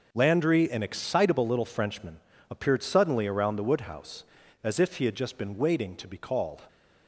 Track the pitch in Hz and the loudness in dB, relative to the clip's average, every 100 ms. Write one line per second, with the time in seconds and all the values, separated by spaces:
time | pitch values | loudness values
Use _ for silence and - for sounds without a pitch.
0 | _ 110 139 170 160 165 165 120 104 - | _ 2 4 4 4 4 4 0 -4 -6
1 | - 165 196 135 117 120 110 - 104 - | -2 2 4 4 2 0 -2 -2 -2 -4
2 | 87 80 _ _ _ - - 131 - 185 | -14 -16 _ _ _ -4 0 0 4 2
3 | 190 123 101 101 104 104 107 147 104 76 | 4 0 0 0 0 0 0 -2 -2 -14
4 | - - - - - _ 110 104 180 - | -14 -20 -20 -20 -20 _ -4 0 0 0
5 | 123 101 123 - 101 101 151 165 98 90 | -2 -2 -8 -6 -8 -2 0 0 -4 -10
6 | 92 92 - 127 85 - - _ _ _ | -14 -14 -4 -4 -4 -8 -20 _ _ _